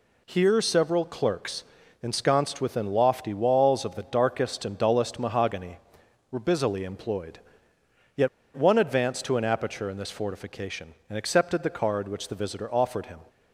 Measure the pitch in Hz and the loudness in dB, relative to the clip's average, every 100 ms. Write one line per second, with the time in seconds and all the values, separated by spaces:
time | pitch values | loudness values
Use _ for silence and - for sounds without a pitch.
0 | _ _ - 185 185 220 208 170 156 170 | _ _ -4 2 4 4 4 2 4 2
1 | 165 - 120 90 - - - - - _ | 0 0 0 0 -8 -12 -14 -20 -20 _
2 | 117 - - 139 147 - 127 120 104 104 | -6 0 2 2 2 -4 -4 -2 0 4
3 | 127 127 110 101 120 131 135 131 110 - | 4 4 -6 0 2 6 4 4 -2 -8
4 | 90 123 127 - 123 - 104 101 110 120 | -2 2 2 2 -4 -4 -8 0 2 4
5 | 117 - 120 117 117 98 90 85 _ - | 0 -4 -2 0 0 -2 -10 -16 _ -20
6 | _ _ _ 127 113 170 127 98 95 98 | _ _ _ -4 0 2 0 -2 -6 -8
7 | - 101 82 - - _ _ _ _ _ | -4 -4 -6 -16 -20 _ _ _ _ _
8 | _ - 131 _ _ - 160 220 165 127 | _ 0 0 _ _ 2 4 4 4 2
9 | 123 123 - 127 110 113 107 - 101 98 | 0 -4 -2 0 0 0 -2 -6 -8 -6
10 | 98 - 104 95 101 - 98 - 82 - | -10 -6 -8 -6 -14 -10 -10 -10 -14 -20
11 | _ 107 - 175 175 170 156 - 110 101 | _ -8 0 0 2 -2 -4 -2 -2 -2
12 | 98 98 - 101 101 95 110 120 127 107 | -4 -8 -8 -6 -6 -6 -4 0 0 -2
13 | - 80 - _ _ | -8 -16 -20 _ _